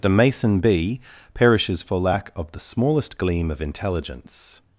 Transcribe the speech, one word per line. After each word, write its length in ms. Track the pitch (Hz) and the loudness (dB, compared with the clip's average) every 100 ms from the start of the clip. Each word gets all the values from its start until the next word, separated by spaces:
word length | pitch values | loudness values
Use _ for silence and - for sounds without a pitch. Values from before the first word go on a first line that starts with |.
The 80 | 98 | 4
Mason 500 | 98 127 - 117 98 | 4 4 2 2 2
bee 380 | 113 90 87 127 - - - | 4 2 0 -6 -12 -20 -20
perishes 480 | - 120 110 - - | 2 4 4 0 -4
for 180 | - 92 | -4 -2
lack 320 | 92 101 - | 0 -2 -4
of 180 | - 85 | -12 -12
the 80 | 85 | -8
smallest 580 | - - 131 156 - - | -6 0 0 0 -2 -2
gleam 340 | 92 85 80 | -2 0 -2
of 80 | 73 | -4
intelligence. 1000 | 76 76 101 85 73 64 - - - - _ | -6 -4 -4 -4 -6 -14 -12 -12 -10 -12 _